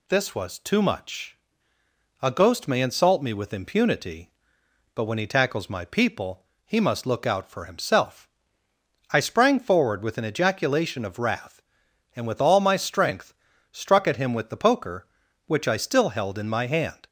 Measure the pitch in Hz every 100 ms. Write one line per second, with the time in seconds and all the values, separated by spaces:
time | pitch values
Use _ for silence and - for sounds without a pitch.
0 | _ 190 - - 90 - - 208 185 90
1 | - - - _ _ _ _ _ _ _
2 | _ _ 131 131 208 240 - 127 127 -
3 | 175 190 135 104 104 101 92 202 233 113
4 | 95 82 - _ _ _ _ _ _ -
5 | 110 113 107 135 127 107 95 95 87 -
6 | 240 - 92 95 _ _ _ 220 170 104
7 | 127 120 120 98 - - 85 85 - 214
8 | - - _ _ _ _ _ _ _ _
9 | _ 147 - - 262 269 - 180 127 101
10 | 110 117 110 101 180 190 151 143 170 131
11 | 104 104 117 92 - _ _ _ _ _
12 | _ - 117 107 143 196 196 190 - -
13 | 180 95 - _ _ _ _ - - 196
14 | 190 127 131 117 107 - 214 240 92 90
15 | _ _ _ _ _ 156 - 110 - 262
16 | 196 113 98 101 104 110 123 160 113 -
17 | -